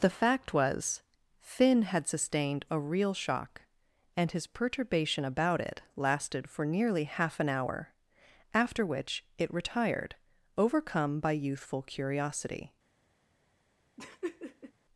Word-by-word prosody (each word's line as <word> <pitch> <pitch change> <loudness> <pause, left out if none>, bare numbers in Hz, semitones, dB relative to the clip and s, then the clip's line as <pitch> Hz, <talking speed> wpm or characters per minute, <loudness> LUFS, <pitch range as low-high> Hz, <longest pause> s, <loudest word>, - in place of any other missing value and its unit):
The 190 - +7
fact 240 +7 +2
was - - +2 0.4
Finn 255 -2 +6
had 170 -7 -1
sustained 150 -3 0
a 160 - +1
real 185 +7 +1
shock, 195 - -3 0.6
and 170 -2 +2
his 170 -3 -3
perturbation 200 - 0
about 160 +6 +2
it - - -7
lasted 140 0 0
for 155 -1 -3
nearly 180 +1 +2
half 160 +1 -1
an 155 -3 +2
hour, 130 -2 -2 0.6
after 230 +1 +3
which 180 - -3
it 165 -1 -1
retired, 225 +7 -1 0.4
overcome 195 - +2
by 155 0 +2
youthful 140 -2 -3
curiosity. 145 +2 -4
160 Hz, 110 wpm, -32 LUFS, 145-195 Hz, 0.6 s, The